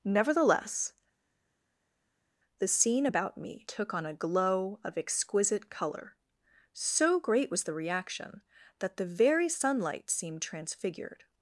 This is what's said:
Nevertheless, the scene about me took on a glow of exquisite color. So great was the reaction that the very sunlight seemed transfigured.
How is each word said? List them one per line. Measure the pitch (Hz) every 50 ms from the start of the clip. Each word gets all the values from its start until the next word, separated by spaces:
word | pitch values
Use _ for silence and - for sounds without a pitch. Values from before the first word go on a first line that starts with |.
| _
Nevertheless, | 202 196 208 220 277 302 339 320 220 160 - - - - - - - _ _ _ _ _ _ _ _ _ _ _ _ _ _ _ _ _ _ _ _ _ _ _ _ _ _ _ _ _ _ _ _ _ _
the | -
scene | - - - - 226 233 262 277
about | 277 - 170 190 - -
me | - - - - - -
took | - - - 208 214 -
on | 175 160
a | 156 156
glow | 151 - 165 175 185 185 185 190 190 190 190 208 - -
of | - -
exquisite | 165 160 - - - - - - 202 202 - 214 202 - _
color. | - - 180 151 - - - 202 _ _ _ _ _ _ _ _ _ _ _ _
So | _ - - - - - 311 330 359 349
great | - - 214 254 285 -
was | - 180 -
the | - 156
reaction | 156 160 165 180 185 185 - - - - - - - _ _ _ - - - _ _
that | 190 185 _
the | - 190
very | 175 175 180 226 277 311 330 349 330
sunlight | - - - 269 277 254 180 151 - - - -
seemed | - - - 165 160 160
transfigured. | - - - 160 156 151 - - - 190 165 - - - - _ - _ _ _